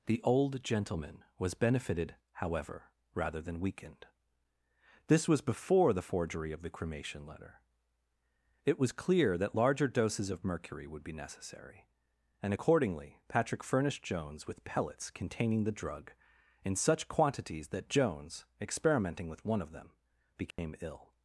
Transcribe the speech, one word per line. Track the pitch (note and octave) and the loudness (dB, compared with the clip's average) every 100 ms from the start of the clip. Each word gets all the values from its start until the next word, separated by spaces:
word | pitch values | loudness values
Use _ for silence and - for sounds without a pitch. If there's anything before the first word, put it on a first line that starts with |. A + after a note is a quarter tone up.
| - | 2
The | A2+ | 2
old | A#2 C3 C#3 C3 | 4 4 2 -2
gentleman | - G#2+ G#2 G2+ D2+ - - _ | 0 0 0 -4 -6 -14 -20 _
was | F#2 | -4
benefited, | - A#2 B2+ - E2+ D#2+ - _ | 2 2 2 0 -2 -2 -6 _
however, | - F2+ E2 - E2+ - _ _ | -6 -2 -2 -4 -14 -16 _ _
rather | F2 D#2 D#2 | -4 -2 -4
than | D#2+ E2 | -6 -4
weakened. | F#2+ - D#2+ D2 - _ _ _ _ _ _ _ _ _ - | -4 -4 -16 -18 -20 _ _ _ _ _ _ _ _ _ 4
This | D#3+ - | 4 6
was | D3+ | 2
before | - A2 - F#3 E3 | 2 -4 4 6 6
the | G2+ | 4
forgery | - F#2 E2+ E2 D#2 | 0 -2 -2 -2 -6
of | D#2 | -6
the | E2+ | -8
cremation | - E2+ D2 - D2 D2 | -8 -6 -6 -10 -12 -14
letter. | D2 - - _ _ _ _ _ _ _ _ _ _ | -16 -18 -20 _ _ _ _ _ _ _ _ _ _
It | - - | 0 2
was | B2+ | 0
clear | - - F#3 B2 F2 | 0 2 6 6 4
that | G2 - | 0 4
larger | B2 C#3+ C#3 | 4 4 2
doses | A#2+ A2 - G2 | 2 2 0 -4
of | F#2 | -2
mercury | F#2+ E2+ - D2+ D2 | -2 -4 -6 -12 -10
would | D#2 | -10
be | D2+ | -10
necessary, | D#2 C#2+ - - - - - _ _ _ _ _ _ | -10 -12 -14 -16 -16 -18 -20 _ _ _ _ _ _
and | G2+ | -2
accordingly | G2+ - E3 A#2+ E2 C#2+ - _ | 0 4 4 4 -2 -10 -20 _
Patrick | B2 - A#2 | 0 0 -6
furnished | - - C#3+ - | 0 0 0 -2
Jones | - F2+ D2+ D2+ - | -4 -6 -6 -10 -12
with | - | -12
pellets | - - E2 - - | -4 -4 -4 -6 -14
containing | - F#2 - A#2 A2 | -8 -8 -2 0 2
the | G#2+ | 0
drug | G#2+ D#2 D2 - - _ _ _ _ | -2 -8 -8 -14 -20 _ _ _ _
in | G2 F#2+ | -4 0
such | - D#3+ - | 2 2 0
quantities | - D3 - - D#2+ D2+ | 2 2 2 -8 -8 -6
that | F#2+ - | -8 0
Jones, | C#3+ B2 D2 D2+ - - _ | 2 2 0 -10 -16 -18 _
experimenting | G#2 - D#3+ C#3+ F2+ D#2 E2+ | -8 0 4 4 2 -2 -8
with | D2+ G#2 | -6 -2
one | A2 | -2
of | D#2+ | -2
them, | - - _ _ _ _ - | -10 -18 _ _ _ _ -10
became | - - D#2+ - | -8 -6 -8 -6
ill. | E2 C#2 - _ | -10 -10 -18 _